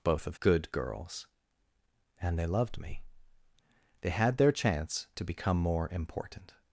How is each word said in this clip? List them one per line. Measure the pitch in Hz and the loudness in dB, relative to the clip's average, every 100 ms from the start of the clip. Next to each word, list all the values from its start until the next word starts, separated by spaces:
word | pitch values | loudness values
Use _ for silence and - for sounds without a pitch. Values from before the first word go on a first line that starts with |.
"Both | 85 76 - | 2 0 -2
of | - | 2
good | 104 85 80 | 4 4 2
girls. | 76 64 52 - - - _ _ _ _ _ _ _ _ _ | -6 -6 -8 -10 -14 -16 _ _ _ _ _ _ _ _ _
And | 90 82 | -2 0
they | 82 | 0
loved | 98 123 - | 0 -2 -4
me. | - - - - - - _ _ _ _ _ _ | -6 -8 -8 -16 -20 -20 _ _ _ _ _ _
They | 90 | -4
had | 85 113 131 | 2 2 6
their | 143 | 4
chance | 139 117 76 - - - - | 4 0 0 -2 -8 -10 -8
to | |
become | 92 - 104 90 | -8 -2 0 2
more | 85 82 80 | 2 0 -2
important. | 90 80 - - 98 95 _ _ | -4 -6 -8 -10 -14 -18 _ _